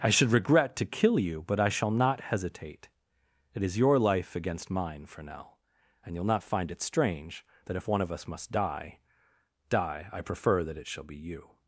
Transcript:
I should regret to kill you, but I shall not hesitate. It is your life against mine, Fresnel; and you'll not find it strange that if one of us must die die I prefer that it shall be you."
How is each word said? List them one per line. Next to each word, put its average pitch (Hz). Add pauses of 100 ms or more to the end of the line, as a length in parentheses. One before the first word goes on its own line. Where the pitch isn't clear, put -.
I 113
should 120
regret 139
to -
kill 220
you, 82
but 101
I 104
shall 107
not 127
hesitate. 90 (640)
It -
is 95
your 135
life 98
against 85
mine, 80
Fresnel; 73 (440)
and 87
you'll 95
not 104
find 92
it -
strange 85 (200)
that 92
if 92
one 104
of 87
us 80
must -
die 80 (680)
die 85
I 92
prefer 92
that 78
it 76
shall -
be 76
you." 80 (100)